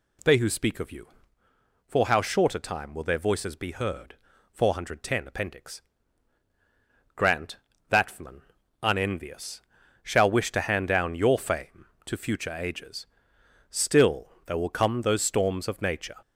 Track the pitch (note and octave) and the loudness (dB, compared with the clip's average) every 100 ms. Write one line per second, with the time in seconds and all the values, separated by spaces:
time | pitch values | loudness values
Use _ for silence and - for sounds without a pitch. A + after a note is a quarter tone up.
0 | _ _ - C3+ A2+ - A2 - - - | _ _ 2 4 2 0 -2 -2 -10 -10
1 | - _ _ _ _ _ _ _ _ C#3 | -18 _ _ _ _ _ _ _ _ 0
2 | - A2+ - - F3 F2+ - D#2+ C#2+ D2+ | 4 4 2 2 2 0 -6 -8 -8 -6
3 | D#2+ E2 G2+ G2 F#2+ D2+ F2+ - A#2 C#2 | -2 0 0 0 -4 -8 -10 -6 -6 -6
4 | - - _ _ _ - A2 E2+ E2+ D#2 | -14 -20 _ _ _ 0 2 2 -6 -12
5 | - B2 C#2 - G#2 C2+ - - _ _ | -6 -6 -6 -6 -8 -8 -18 -20 _ _
6 | _ _ _ _ _ _ _ _ _ _ | _ _ _ _ _ _ _ _ _ _
7 | _ - F#2+ D#2 D#2 - _ _ _ G#2+ | _ 0 2 2 -4 -16 _ _ _ 2
8 | G2 - D2+ C2+ _ _ _ _ A2 G2 | 2 -8 -18 -18 _ _ _ _ 0 2
9 | G2 F2+ C#2+ - - - _ _ _ _ | 0 -2 -8 -14 -14 -14 _ _ _ _
10 | - A#2+ G#2 A2+ - G2+ - G2+ F#2 F#2+ | 0 4 6 4 0 -4 0 0 2 0
11 | E2+ E2+ A2 C3 - D#2 B1 - - _ | 0 2 2 2 0 -4 -4 -20 -20 _
12 | - A#2 - G#2 - E2 F2+ F2 - - | -10 -8 -4 -4 -4 -6 -6 -8 -12 -16
13 | - _ _ _ _ _ _ - - D3+ | -16 _ _ _ _ _ _ -4 4 6
14 | A2 C#2 - _ - E2+ F2 - A2 A#2+ | 6 4 -12 _ -6 -2 -2 0 0 2
15 | A2 G#2+ - G#2+ F#2+ F#2 F2+ G2+ G2 D#2+ | 0 0 0 2 0 -2 -6 -4 -4 -4
16 | - - _ | -10 -16 _